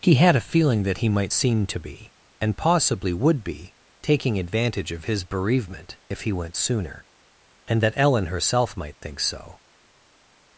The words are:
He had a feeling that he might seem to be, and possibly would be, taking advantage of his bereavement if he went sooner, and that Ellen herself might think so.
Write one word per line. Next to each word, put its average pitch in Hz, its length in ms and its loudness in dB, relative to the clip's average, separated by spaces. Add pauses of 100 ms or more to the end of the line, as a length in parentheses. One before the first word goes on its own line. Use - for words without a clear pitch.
He 165 140 8
had 160 200 6
a 123 60 0
feeling 147 400 2
that 95 160 0
he 117 120 0
might 101 240 0
seem 113 340 0
to - 140 -6
be, - 340 -14 (260)
and 107 160 0
possibly 110 580 0
would 123 300 2
be, 80 320 -10 (260)
taking 131 380 0
advantage 98 540 -2
of 82 120 -10
his 101 200 -2
bereavement 95 720 -2 (100)
if - 140 -8
he 110 100 -2
went 85 240 -4
sooner, 95 480 -2 (640)
and 113 140 2
that 110 160 0
Ellen 131 300 2
herself 110 500 -2
might 76 240 -10
think 78 180 -12
so. - 400 -8 (1000)